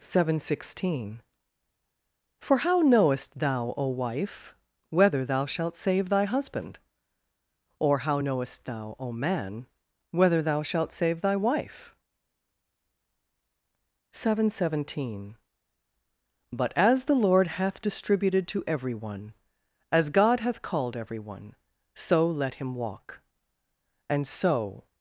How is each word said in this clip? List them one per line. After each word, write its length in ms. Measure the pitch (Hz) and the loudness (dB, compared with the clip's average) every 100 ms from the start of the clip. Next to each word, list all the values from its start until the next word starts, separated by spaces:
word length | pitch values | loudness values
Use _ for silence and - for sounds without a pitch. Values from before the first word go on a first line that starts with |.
Seven 360 | - 185 160 160 | 0 0 2 0
sixteen. 800 | - 151 - - 185 151 104 117 _ _ _ _ _ _ _ _ _ _ _ _ | -2 -6 -4 -6 -4 -4 -6 -12 _ _ _ _ _ _ _ _ _ _ _ _
For 260 | - 262 | 0 2
how 160 | 339 359 | 4 4
knowest 560 | 302 233 165 135 - 135 | 6 6 6 2 -4 -4
thou, 380 | 147 131 120 - | -2 0 -2 -2
O 120 | 135 | -2
wife, 640 | 127 123 120 202 - - _ _ _ _ | -2 -4 -4 -6 -10 -20 _ _ _ _
whether 340 | 160 196 139 | 2 4 4
thou 220 | 127 135 | 0 -2
shalt 320 | 139 - 165 - | -2 -4 -6 -2
save 320 | 196 185 185 | 0 0 2
thy 160 | 196 | 0
husband? 540 | 202 254 269 117 87 - _ _ _ _ _ _ _ _ _ _ | 2 -2 -2 -8 -8 -16 _ _ _ _ _ _ _ _ _ _
Or 220 | 147 139 | 2 2
how 200 | 139 143 | 2 0
knowest 480 | 143 131 123 - | 0 -2 -4 -8
thou, 300 | - 113 107 - | -10 -8 -10 -8
O 100 | 127 | -8
man, 560 | 117 147 180 95 107 127 _ _ _ _ | -4 -2 -2 -4 -10 -14 _ _ _ _
whether 300 | 165 185 165 | 2 4 4
thou 220 | 151 151 | 2 -2
shalt 300 | 151 170 160 | -2 -2 -2
save 280 | - 165 165 | 0 0 0
thy 140 | 196 | -2
wife? 640 | 196 214 294 - - - _ _ _ _ _ _ _ _ _ _ _ _ _ _ _ _ _ _ _ _ _ _ | 0 0 -2 -4 -14 -20 _ _ _ _ _ _ _ _ _ _ _ _ _ _ _ _ _ _ _ _ _ _
Seven 360 | - 226 214 220 | -4 -2 2 0
seventeen. 840 | - 170 151 143 - 127 104 101 113 _ _ _ _ _ _ _ _ _ _ _ | 0 -2 0 -4 -4 -6 -6 -10 -16 _ _ _ _ _ _ _ _ _ _ _
But 200 | 120 127 - | -4 -2 2
as 280 | 202 262 | 4 4
the 120 | - 269 | 2 2
Lord 320 | 202 185 180 - | 6 4 4 0
hath 220 | 190 - | -4 -2
distributed 680 | 214 - - 196 196 190 180 | -6 -4 0 2 2 0 0
to 140 | 202 - | -6 -2
every 260 | 156 127 | -4 -4
one, 400 | 113 110 101 107 - _ _ _ _ _ | -6 -6 -8 -12 -18 _ _ _ _ _
as 200 | 165 151 | 2 4
God 300 | 190 220 240 | 4 4 4
hath 200 | 220 220 | -2 -6
called 340 | - 165 123 | -4 -2 -2
every 240 | 120 110 113 | -4 -6 -8
one: 360 | 107 98 104 - _ _ _ | -8 -12 -14 -20 _ _ _
so 340 | - - 165 170 | -12 2 4 4
let 320 | 156 135 - | 0 -4 -4
him 140 | 131 | -6
walk. 460 | 123 113 98 - - _ _ _ _ _ _ _ _ - | -4 -6 -8 -16 -20 _ _ _ _ _ _ _ _ -4
And 160 | 147 139 | -2 -2
so 560 | - 185 135 104 104 _ _ | 0 2 2 -2 -8 _ _